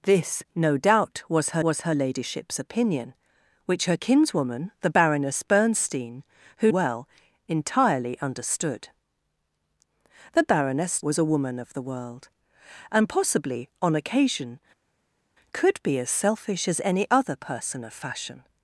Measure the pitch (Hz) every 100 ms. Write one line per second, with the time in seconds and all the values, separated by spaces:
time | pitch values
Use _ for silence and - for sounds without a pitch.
0 | - 196 - - - 170 160 139 190 220
1 | 175 - - 160 143 165 160 151 - 147
2 | 131 127 120 - - - - 226 240 147
3 | 117 - _ _ _ _ - 180 - 170
4 | - 269 311 165 127 120 175 _ 175 180
5 | 165 147 139 - - 202 226 214 - 139
6 | 117 123 - _ - _ 220 185 151 117
7 | 147 _ _ _ - 160 - - 254 135
8 | 120 127 135 123 - - 156 113 - _
9 | _ _ _ _ _ _ _ _ _ _
10 | _ _ - 330 330 175 139 135 175 -
11 | 151 151 156 151 135 123 120 139 127 127
12 | 123 120 - _ _ _ - - - 214
13 | 220 370 381 170 143 120 123 _ 175 156
14 | - 254 269 - 123 120 _ _ _ _
15 | _ _ _ _ _ - 370 392 - 135
16 | 123 - 196 220 - 190 - 170 196 185
17 | 208 262 262 139 - 123 - 135 113 -
18 | 135 - - 131 _ _